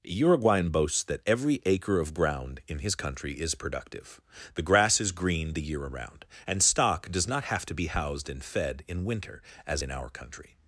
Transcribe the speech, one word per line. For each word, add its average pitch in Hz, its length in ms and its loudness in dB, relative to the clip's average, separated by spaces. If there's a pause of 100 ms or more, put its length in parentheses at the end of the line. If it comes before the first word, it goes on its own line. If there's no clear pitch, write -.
Uruguayan 110 640 4
boasts 78 340 2
that - 240 -4
every 131 360 2
acre 98 360 2
of 78 160 -4
ground 69 520 -2
in 76 120 -6
his 101 160 -2
country 71 440 -8
is 80 140 -2
productive. - 680 -10 (360)
The 82 80 -4
grass 101 360 6
is 104 120 0
green 85 420 0
the 80 80 -4
year 73 220 -4
around 65 420 -12 (220)
and 98 160 0
stock 98 480 2
does 90 160 0
not 135 180 -4
have - 220 -4
to - 80 -6
be 82 100 -2
housed 76 420 -4
and 69 160 -10
fed 71 440 -4
in 87 180 -4
winter 110 380 -6 (240)
as 73 160 -2
in 67 100 -6
our 65 180 -6
country. - 460 -16 (120)